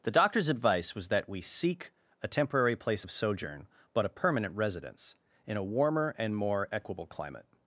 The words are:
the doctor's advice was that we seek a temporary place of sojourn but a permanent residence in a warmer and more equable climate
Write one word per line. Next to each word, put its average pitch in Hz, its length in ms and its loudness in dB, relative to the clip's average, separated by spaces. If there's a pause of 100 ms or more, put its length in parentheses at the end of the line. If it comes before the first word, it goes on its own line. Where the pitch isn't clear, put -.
the - 60 0
doctor's 185 400 4
advice 113 460 2
was 92 140 -8
that 101 200 0
we 95 120 -6
seek - 500 -2 (320)
a 110 40 -6
temporary 131 480 2
place 110 300 -2
of - 80 -8
sojourn 85 560 -4 (260)
but 107 140 2
a - 20 -2
permanent 110 460 0
residence 92 640 -4 (280)
in 107 120 -4
a 101 80 -2
warmer 151 520 2
and 107 200 0
more 101 340 0
equable 95 360 -6
climate 69 400 -10 (200)